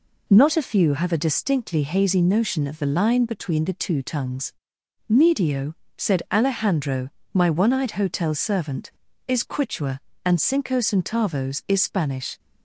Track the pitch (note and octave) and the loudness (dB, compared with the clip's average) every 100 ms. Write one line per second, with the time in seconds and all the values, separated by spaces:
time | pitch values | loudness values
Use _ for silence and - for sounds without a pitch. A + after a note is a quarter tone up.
0 | _ _ _ G3 D4 D#4+ - G3+ D#3+ C#3 | _ _ _ 6 6 2 0 2 2 2
1 | F3 E3 D#3+ - - C4+ - D#3 C#3+ F3+ | 0 0 -2 -4 -2 -2 0 -2 0 0
2 | G3 F3+ F3 G#3+ A3+ - C#3+ D#3 C#3+ D3+ | 2 2 2 2 0 -2 -4 -2 -2 0
3 | G#3+ B3 A#3 A3 - D#3 D#3 F3+ - D3 | 2 2 0 -4 -2 -2 -2 -4 -2 -4
4 | - D3+ B2+ C3 - _ _ _ _ _ | -2 -4 -4 -6 -10 _ _ _ _ _
5 | - A3+ E4+ C4 D#3+ C#3 C#3 - - - | 0 4 4 4 0 0 -4 -8 -20 -8
6 | - F#3 - G#3 C4 A#3 G#3+ D#3+ C#3 C3 | 0 0 2 0 0 0 0 0 0 -4
7 | C3 - - F#3 F3 D#3 G#3+ C4 C4+ F#3+ | -4 -12 -4 0 2 2 2 2 -2 -2
8 | G3 - E3 D3+ - G3 D3+ C3 - _ | -2 0 -2 -2 -2 -2 -2 -6 -8 _
9 | _ _ - B3+ - - C#4 - C#3 C3 | _ _ -4 -4 -4 -4 -4 -4 -4 -4
10 | - - F3+ F3 - C#4 - B3+ - G3 | -12 -6 0 0 0 -2 -2 -2 0 -2
11 | - A3+ G#3 D3 C3 C#3 - G3 - G3 | -2 -2 -2 -2 -4 -6 -2 -2 0 -2
12 | D3 C3 - - _ _ | -2 -4 -8 -14 _ _